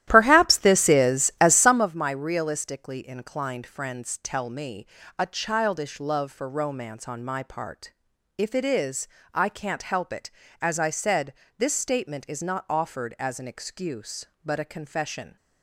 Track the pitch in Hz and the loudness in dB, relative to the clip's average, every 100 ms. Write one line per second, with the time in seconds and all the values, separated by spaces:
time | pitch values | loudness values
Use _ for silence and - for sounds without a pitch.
0 | - 220 226 320 349 - 202 190 - 143 | 8 6 10 6 8 6 6 6 6 6
1 | 127 131 - _ 170 - 247 247 202 165 | 6 2 -2 _ 6 8 6 6 0 -2
2 | 147 139 151 170 156 151 - 139 - 131 | -4 -4 -4 -2 -2 -4 -6 -10 -8 -10
3 | - 127 - 151 135 123 120 - 135 123 | -10 -14 -10 -6 -6 -8 -12 -8 -8 -8
4 | 120 - - 139 120 127 143 101 - - | -10 -10 -4 -4 -4 -8 -8 -10 -16 -20
5 | - - 180 - - 220 220 165 147 - | -16 -6 -6 -4 -2 0 0 0 -6 -6
6 | 143 151 139 - 135 143 147 135 113 110 | -2 -2 -2 -8 -6 -4 -4 -4 -10 -12
7 | - 120 123 131 131 - 107 - - _ | -12 -10 -6 -8 -8 -10 -10 -12 -20 _
8 | _ _ _ - 214 262 269 240 135 131 | _ _ _ -6 -2 0 0 0 0 -6
9 | - _ _ - 196 - 202 165 - 185 | -10 _ _ -2 -2 -2 -8 -6 -2 -4
10 | 175 - - _ - _ 170 160 156 - | -4 -10 -12 _ -20 _ -4 0 -2 -2
11 | 214 180 139 _ _ _ 269 - - 254 | 0 0 -2 _ _ _ -2 -2 -2 -2
12 | - 143 - 147 175 185 - 156 160 135 | -2 -10 -8 -8 -4 -6 -2 -2 -2 -6
13 | 117 - 131 123 127 - - - 180 117 | -8 -6 -6 -6 -12 -12 -16 -8 -8 -8
14 | - - - _ - 147 147 165 151 165 | -10 -14 -16 _ -6 -6 -6 -10 -6 -4
15 | 151 - 117 _ _ _ | -4 -8 -14 _ _ _